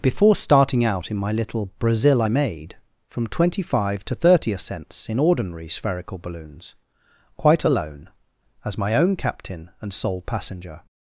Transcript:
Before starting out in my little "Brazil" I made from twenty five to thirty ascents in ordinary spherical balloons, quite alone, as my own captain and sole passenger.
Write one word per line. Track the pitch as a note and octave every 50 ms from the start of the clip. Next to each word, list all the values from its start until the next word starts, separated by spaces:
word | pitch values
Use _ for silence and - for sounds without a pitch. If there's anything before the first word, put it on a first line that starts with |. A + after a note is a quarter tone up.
Before | - C3 - - G3+ G#3+ G3+
starting | - - - D3+ C#3 C#3 - - B2 A#2+
out | A2+ G2+ F#2 - -
in | G#2+
my | G2+ G2 G#2
little | G#2+ A2+ A2 - - A2+ G#2 F#2+ _
"Brazil" | _ A#2+ A2+ A#2 G#2+ A2+ D3 C#3 B2
I | A2+ G#2+
made | A2+ C#3 D3 A2+ E2+ D2+ D#2 F2+ - - _ _ _ _ _ _
from | - B2 A#2
twenty | A2 - - E3+ F3+ - -
five | F3+ - - A#2 G2+ G2+ G2+ G2+ -
to | - C3
thirty | - - F3 F#3 E3 - A2+
ascents | G2+ F#2+ - - G2+ E2 - _ - - - -
in | A2 B2
ordinary | D3 E3+ F3 C3 G#2+ F2+ E2+ E2 E2
spherical | E2 - - - G#2+ F#2 F2+ F2 - G2 F2
balloons, | E2+ F2 F2 E2 D#2+ D2+ D2 F2 - - _ _ _ _ _ _ _ _ _ _ _ _ _
quite | - - D3 E3 D#3+ -
alone, | - C#3+ G2+ D#2+ D#2 D2 C#2+ D#2+ - _ _ _ _ _ _ _ _ _ _ -
as | - F2 -
my | G2 G#2 A2+
own | B2 E3 G3 G3
captain | - - A#2+ - - - - F#2 E2 E2 - _ _
and | - G2+
sole | - - - G#2+ F#2 F#2
passenger. | - - A#2+ G#2 - - G2 F2+ F2+ F2 D#2 D2+ _ _ _ _